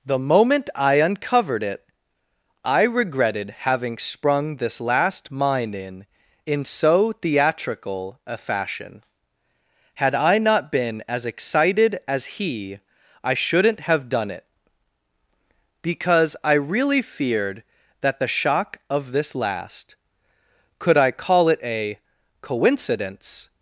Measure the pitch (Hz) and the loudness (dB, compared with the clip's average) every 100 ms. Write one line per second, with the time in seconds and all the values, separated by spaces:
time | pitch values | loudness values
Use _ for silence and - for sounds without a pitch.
0 | 131 135 135 175 240 285 277 - 139 143 | -2 -2 4 4 6 2 -2 0 2 4
1 | 160 202 - 247 180 113 104 98 _ _ | 2 -2 2 0 2 -4 -4 -6 _ _
2 | _ _ _ _ _ _ 117 143 233 240 | _ _ _ _ _ _ 0 2 4 2
3 | 208 135 117 104 101 - 135 131 120 117 | -2 0 0 0 -8 -4 0 0 -2 -6
4 | - - 147 143 151 139 117 - 117 123 | -8 -2 0 2 -2 -4 -4 -4 0 0
5 | 180 - - 135 139 135 113 98 95 92 | 0 -2 -10 -2 0 0 -4 -8 -10 -14
6 | 98 _ _ _ - 147 135 - 156 175 | -20 _ _ _ -6 -4 -4 2 4 4
7 | 226 214 170 143 147 - - 110 - 95 | 2 -2 0 2 2 0 -8 -8 -8 -8
8 | 95 - - 113 - 104 98 - 98 101 | -8 -14 -14 -12 -4 -4 -4 -8 -12 -18
9 | _ _ _ _ _ _ _ _ _ - | _ _ _ _ _ _ _ _ _ -4
10 | 135 131 156 214 220 214 147 139 120 110 | -2 2 2 2 2 2 0 -2 -2 -6
11 | - 123 117 - - 160 170 196 226 190 | -6 -6 -6 -4 0 2 2 4 2 0
12 | - 139 - - 196 113 98 98 _ _ | -4 -4 -4 -6 -6 -6 -8 -12 _ _
13 | _ _ 127 131 - 170 214 208 156 160 | _ _ -4 -2 2 4 2 0 0 0
14 | 123 120 104 87 _ _ _ _ _ _ | 0 -4 -2 -10 _ _ _ _ _ _
15 | _ _ _ _ _ _ _ _ 165 165 | _ _ _ _ _ _ _ _ -8 -4
16 | 180 170 160 - 147 147 143 208 277 277 | 2 4 4 0 0 0 0 -2 0 0
17 | - - 135 110 98 101 _ _ _ _ | -2 -4 0 0 -2 -8 _ _ _ _
18 | 139 - 123 - 147 143 - - _ 143 | -4 -2 -2 0 2 0 -2 -12 _ -4
19 | 135 131 147 131 107 92 90 - - - | -2 -2 -2 -4 -4 -4 -8 -12 -14 -20
20 | _ _ _ _ _ _ _ _ 175 147 | _ _ _ _ _ _ _ _ 4 6
21 | 131 - - 180 165 160 120 113 107 104 | 4 0 2 4 4 2 -2 -4 -4 -6
22 | _ _ _ _ - 120 190 277 - 110 | _ _ _ _ -6 2 2 2 -2 -2
23 | 92 95 - - - _ | -4 -8 -10 -10 -12 _